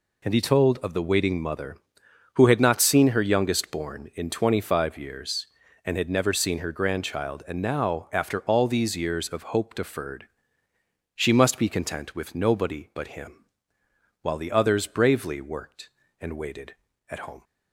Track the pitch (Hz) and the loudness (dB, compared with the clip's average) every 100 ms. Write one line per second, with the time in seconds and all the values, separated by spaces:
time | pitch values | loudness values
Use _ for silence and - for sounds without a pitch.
0 | _ _ 101 113 - 139 135 123 98 87 | _ _ 0 0 2 4 4 2 -4 -4
1 | 85 98 98 90 80 73 67 73 _ _ | 2 2 2 -2 -4 -6 -10 -14 _ _
2 | _ _ _ - 123 117 123 117 - 139 | _ _ _ 6 6 8 4 4 4 6
3 | 135 117 101 101 92 87 - 80 76 69 | 6 4 2 2 2 -2 -4 -6 -6 -10
4 | 73 - 85 - 113 110 - 87 80 73 | -14 -8 -8 0 2 2 2 0 0 -4
5 | 69 67 - - - _ _ _ - 87 | -14 -12 -8 -8 -10 _ _ _ -6 -4
6 | 85 95 98 95 95 85 87 80 95 95 | 0 0 0 0 -2 -2 -6 -2 -2 -2
7 | 87 - 71 69 - 87 104 147 104 82 | -4 -6 -8 -10 -8 -4 -4 -2 -2 -2
8 | - 98 - 98 - 113 123 120 113 90 | -2 -4 -2 -4 2 2 2 0 -2 -2
9 | 85 85 - 82 - 113 110 - 90 - | -4 -4 -6 -10 -2 -2 -2 -8 -10 -10
10 | 69 69 - _ _ _ _ _ _ _ | -12 -14 -18 _ _ _ _ _ _ _
11 | _ - - 117 127 - 104 95 85 76 | _ -2 2 6 4 4 -2 -2 -4 -8
12 | 71 85 80 87 104 110 90 76 71 - | -10 -10 -8 -2 0 0 -2 -6 -12 -12
13 | 73 - 71 - _ _ _ _ _ _ | -12 -12 -16 -20 _ _ _ _ _ _
14 | _ _ 85 78 82 110 110 104 - - | _ _ -6 -4 0 2 4 2 0 2
15 | 123 131 85 71 69 76 - - - _ | 2 2 -2 -10 -8 -10 -10 -20 -20 _
16 | _ _ 85 78 73 67 67 - _ _ | _ _ -10 -8 -10 -10 -16 -20 _ _
17 | _ - - - _ _ _ | _ -12 -12 -16 _ _ _